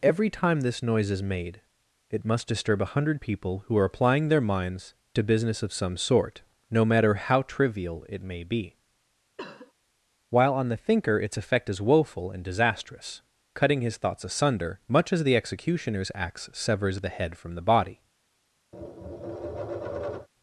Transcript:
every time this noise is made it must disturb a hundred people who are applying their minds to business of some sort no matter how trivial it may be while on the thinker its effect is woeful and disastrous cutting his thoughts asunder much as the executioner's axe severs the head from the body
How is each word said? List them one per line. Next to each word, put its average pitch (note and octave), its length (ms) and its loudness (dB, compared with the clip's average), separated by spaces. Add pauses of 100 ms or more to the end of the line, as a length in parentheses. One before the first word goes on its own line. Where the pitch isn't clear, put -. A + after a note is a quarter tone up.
every G3 280 4
time E3+ 300 2
this B2 200 -2
noise A2 300 2
is F#2+ 100 -2
made F2+ 400 -6 (480)
it G#2 160 -4
must A2 220 0
disturb G#2 340 0
a F#2+ 120 -4
hundred D3 280 0
people F#2+ 480 -4
who A2 100 2
are G2 60 6
applying B2+ 460 2
their D#3 100 6
minds F#2+ 540 -2 (200)
to A#2 100 2
business A2 380 2
of G#2+ 120 -6
some F2+ 240 -4
sort - 440 2 (300)
no A2+ 140 4
matter A2 300 4
how C3 260 2
trivial G2+ 680 -2
it G2+ 140 -8
may F2+ 240 -10
be G2 320 -4 (1500)
while B2+ 260 4
on C3 140 -2
the A#2 80 0
thinker F#3+ 420 2
its G2+ 200 -4
effect A2+ 320 -2
is F#2+ 100 -4
woeful G#2 500 2
and F#2 140 -10
disastrous G#2+ 760 -4 (320)
cutting C#3 260 2
his A#2 160 -2
thoughts G2+ 300 -4
asunder G2 640 -2
much D#3 240 4
as E3 100 0
the B2+ 140 4
executioner's G#2+ 760 -4
axe - 380 -8
severs G2 480 -2
the G2 80 -6
head E2+ 300 -6
from E2+ 180 -12
the E2+ 60 -10
body F#2+ 400 2 (2500)